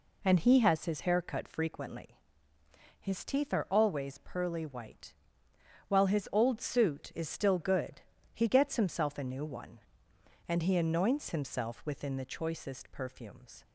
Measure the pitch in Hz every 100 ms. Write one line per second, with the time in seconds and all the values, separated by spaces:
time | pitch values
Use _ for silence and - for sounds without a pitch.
0 | _ _ 196 185 240 262 226 160 - 151
1 | - 175 - 139 - - 160 - 131 113
2 | - _ _ _ _ _ _ - - _
3 | - 190 - 277 285 165 - 202 220 151
4 | 139 - - 180 180 170 156 127 113 -
5 | - _ _ _ _ _ _ - _ 196
6 | 196 208 - 208 247 240 - 247 196 143
7 | - - 160 - 202 185 - 190 127 -
8 | - _ _ - 226 254 285 - 190 -
9 | 147 - 131 131 151 120 78 110 _ _
10 | _ _ - _ - 170 170 180 165 165
11 | 202 294 - 160 139 - 113 120 - 143
12 | 143 135 127 - 165 160 - 131 - -
13 | 127 - 110 - 127 - _